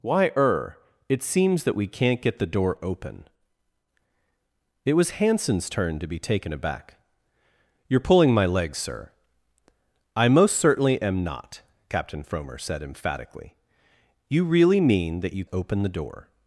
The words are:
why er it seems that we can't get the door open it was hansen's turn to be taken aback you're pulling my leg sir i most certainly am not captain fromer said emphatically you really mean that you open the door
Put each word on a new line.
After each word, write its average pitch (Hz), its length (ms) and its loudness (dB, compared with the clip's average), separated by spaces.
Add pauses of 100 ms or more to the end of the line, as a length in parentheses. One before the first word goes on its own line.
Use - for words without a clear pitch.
why 170 340 0
er 101 420 0 (320)
it 131 120 0
seems 185 420 2
that - 120 0
we 104 100 0
can't 123 380 0
get 120 160 -2
the 98 80 -2
door 92 340 0
open - 460 -8 (1600)
it 147 120 0
was 170 260 0
hansen's 208 480 0
turn 82 300 -4
to 80 80 -6
be 82 120 -8
taken 90 360 -4
aback 71 420 -8 (880)
you're 131 140 2
pulling 170 320 6
my 104 140 4
leg 87 300 -2
sir - 360 -10 (1040)
i 117 140 4
most 175 260 6
certainly 135 460 2
am 95 200 -2
not 76 380 -10 (300)
captain 80 320 -6
fromer 71 340 -10
said 76 260 -8
emphatically - 760 -12 (760)
you 170 160 0
really 170 340 4
mean 90 400 2
that 92 140 -6
you 95 180 -6
open 95 300 -2
the 101 80 -2
door 85 400 -10 (160)